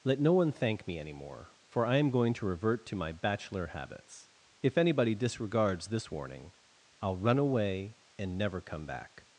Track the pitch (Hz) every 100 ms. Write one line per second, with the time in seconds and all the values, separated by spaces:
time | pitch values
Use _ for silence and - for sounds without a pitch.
0 | 131 135 147 185 165 - 113 107 - 82
1 | 76 71 69 64 - - _ 123 117 135
2 | 147 123 117 117 104 85 110 117 - 101
3 | 80 82 107 104 - 98 85 78 67 -
4 | - - - _ _ _ 135 170 170 139
5 | 117 107 120 - 110 113 104 92 95 110
6 | - 78 67 65 78 _ _ _ _ _
7 | 101 92 107 131 143 127 101 95 98 -
8 | _ - 95 90 104 90 - 80 73 64
9 | 58 - -